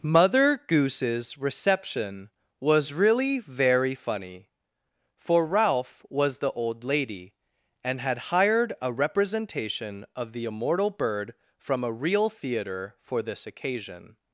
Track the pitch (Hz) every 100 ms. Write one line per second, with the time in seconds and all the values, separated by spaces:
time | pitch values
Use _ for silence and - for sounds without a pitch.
0 | 151 160 185 254 277 277 - 160 135 -
1 | 123 117 117 139 135 - 196 190 - 127
2 | 101 98 98 _ _ _ 143 151 139 143
3 | 208 240 269 277 175 127 131 127 131 131
4 | - 104 92 92 - _ _ _ _ _
5 | _ _ - 170 160 196 214 131 127 -
6 | - 139 143 131 139 - 117 113 120 147
7 | 123 95 92 _ _ _ _ _ 123 131
8 | 131 120 - 175 202 226 233 - 127 120
9 | 147 202 202 220 220 147 107 - 107 101
10 | - - 117 117 113 107 123 175 208 202
11 | 120 104 104 - _ _ - 127 120 113
12 | 151 202 214 214 139 117 98 92 98 _
13 | - 123 110 101 110 - 139 123 98 87
14 | 95 _ _